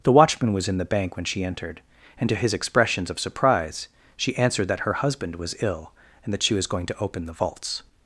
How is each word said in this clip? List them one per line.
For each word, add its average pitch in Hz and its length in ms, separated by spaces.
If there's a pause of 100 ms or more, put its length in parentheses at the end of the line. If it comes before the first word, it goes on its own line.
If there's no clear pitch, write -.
The 135 80
watchman 131 400
was 95 160
in 95 120
the 90 60
bank 95 300
when 87 100
she 95 180
entered, 87 380 (380)
and 113 80
to 110 80
his 101 200
expressions 101 560
of 82 80
surprise, 92 680 (300)
she - 180
answered 120 320
that 95 140
her 107 120
husband 113 420
was 85 260
ill 82 320 (320)
and 107 80
that 101 100
she - 100
was 95 140
going 90 200
to - 120
open 92 280
the 82 60
vaults. - 500 (220)